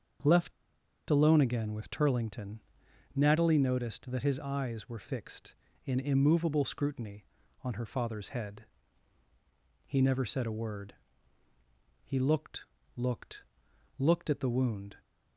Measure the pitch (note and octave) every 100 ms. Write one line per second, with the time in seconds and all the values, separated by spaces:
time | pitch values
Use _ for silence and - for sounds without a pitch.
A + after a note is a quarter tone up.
0 | _ _ C#3+ F3 - _ _ _ _ _
1 | - C#3+ D3 D#3+ B2+ A#2 G#2+ G#2+ - -
2 | D3 B2 A2+ - G2+ A2 _ _ _ _
3 | _ C#3 D3 D#3 E3+ D#3 C3 B2+ A#2+ -
4 | - B2 C#3+ C3+ C#3+ C#3 C3 A2+ - A2+
5 | - B2 - - - _ _ _ - B2+
6 | C3 C3+ C#3+ E3 D#3+ D3 C3+ - D3 C#3
7 | A2 G2+ _ _ _ _ B2+ G#2 A2+ C3
8 | A#2+ G#2+ - B2 G#2 G2+ - _ _ _
9 | _ _ _ _ _ _ _ _ _ C3+
10 | C3+ C3 B2 C3 A#2 A2 A2+ G#2 G2+ -
11 | _ _ _ _ _ _ _ _ _ _
12 | _ C3+ C3 D#3 - - - _ _ -
13 | B2 A#2+ - - _ _ _ _ _ -
14 | C#3 E3+ - C#3 C3 B2 C3 G#2 G2+ -
15 | _ _ _